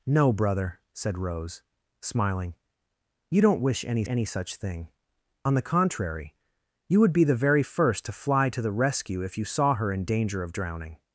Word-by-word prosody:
"No, 140 -2 +5
brother," 95 -3 -1
said 105 -4 -4
Rose, 85 -2 -6 0.4
smiling, 95 -6 -2 0.7
"you 195 +5 +4
don't 210 - +5
wish 130 -3 0
any 115 -2 -1
any 120 -2 -1
such 95 -4 -5
thing; 85 -4 -8 0.5
on 135 0 +2
the 130 - +3
contrary, 110 - -1 0.5
you 190 +5 +5
would 220 -7 +6
be 170 0 +6
the 145 -4 +4
very 140 +4 +4
first 165 +5 0
to 115 - -7
fly 135 +3 +2
to 125 - -5
the 110 -2 -2
rescue 110 -5 -1
if 95 +1 -8
you 110 - -3
saw 140 +3 +2
her 105 -2 -2
in 95 -1 -3
danger 105 -4 -1
of 85 -1 -9
drowning." 85 -4 -7
110 Hz, 185 wpm, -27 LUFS, 95-135 Hz, 0.7 s, would